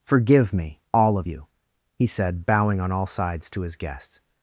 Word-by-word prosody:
Forgive 130 -4 +4
me, 80 -5 -5
all 110 -2 +5
of 90 -2 -6
you!" 80 -2 -10 0.5
he 125 - +1
said, 90 -5 0
bowing 105 -3 +2
on 90 0 -3
all 95 0 -2
sides 85 -4 -4
to 95 - -6
his 85 -1 -7
guests. - - -10
95 Hz, 190 wpm, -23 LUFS, 85-110 Hz, 0.5 s, all